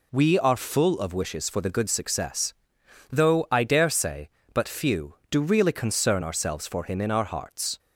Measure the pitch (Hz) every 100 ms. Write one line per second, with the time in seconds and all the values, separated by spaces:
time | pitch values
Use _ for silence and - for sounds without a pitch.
0 | _ 127 151 185 131 123 - 135 170 175
1 | 95 90 92 80 - 104 92 120 107 -
2 | - - 87 - - _ _ _ _ -
3 | - 127 156 165 - 123 117 143 165 -
4 | 85 73 73 _ _ - - - 151 92
5 | 73 - _ 147 151 214 185 - 113 -
6 | - 98 80 - 85 78 - 90 85 95
7 | 104 110 107 78 - - - - _